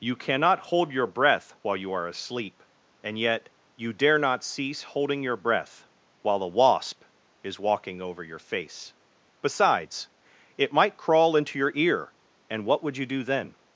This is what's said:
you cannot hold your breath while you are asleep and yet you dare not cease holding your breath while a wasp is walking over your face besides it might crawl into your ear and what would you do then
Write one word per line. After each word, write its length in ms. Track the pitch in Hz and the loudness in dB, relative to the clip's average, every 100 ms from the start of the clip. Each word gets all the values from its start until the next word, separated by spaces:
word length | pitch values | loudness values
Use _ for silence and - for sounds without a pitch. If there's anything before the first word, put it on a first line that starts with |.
you 120 | 117 | -4
cannot 560 | 123 - 135 165 185 - | -4 -2 2 2 2 0
hold 200 | 175 165 | 0 0
your 140 | 131 | 0
breath 480 | 117 117 139 95 - - | -2 2 4 4 -2 -10
while 160 | 107 98 | -6 -4
you 160 | 95 | -4
are 140 | 92 87 | -4 -6
asleep 560 | 82 - 123 104 _ _ _ _ _ | -8 -8 -8 -8 _ _ _ _ _
and 160 | 107 110 | -8 -2
yet 300 | 117 113 - _ _ | 0 -2 -6 _ _
you 180 | - 113 | -10 -8
dare 240 | 104 143 151 | 2 4 4
not 260 | 139 127 | 2 -2
cease 380 | - - 139 139 | -4 -8 -8 -8
holding 400 | - 143 143 143 | -8 -4 -2 -2
your 160 | 131 117 | -4 -2
breath 480 | 117 104 73 - _ _ _ _ | 0 0 -2 -18 _ _ _ _
while 180 | 107 101 | 0 0
a 60 | 92 | 0
wasp 560 | 92 131 92 - - _ _ _ _ | 4 6 4 -2 -14 _ _ _ _
is 160 | 98 92 | -12 -4
walking 420 | 101 104 - 90 | -2 -2 -4 -10
over 220 | 92 87 | -10 -10
your 160 | 82 80 | -12 -14
face 560 | - 101 78 - - _ _ _ _ _ | -8 -8 -6 -16 -20 _ _ _ _ _
besides 640 | 143 - 190 104 80 - - _ _ _ _ - | -6 2 2 2 -2 -14 -16 _ _ _ _ -2
it 160 | 139 | 0
might 240 | 147 202 - | 4 2 0
crawl 380 | - 160 165 | 2 4 6
into 240 | 156 151 139 | 4 0 -2
your 120 | 139 | -2
ear 380 | 143 170 104 73 _ _ _ _ | 0 0 0 -4 _ _ _ _
and 160 | 107 | -6
what 180 | 104 151 | 0 0
would 140 | 156 131 | 0 -6
you 80 | |
do 180 | 123 135 | -6 -4
then 300 | 117 135 92 _ _ | -2 -4 -4 _ _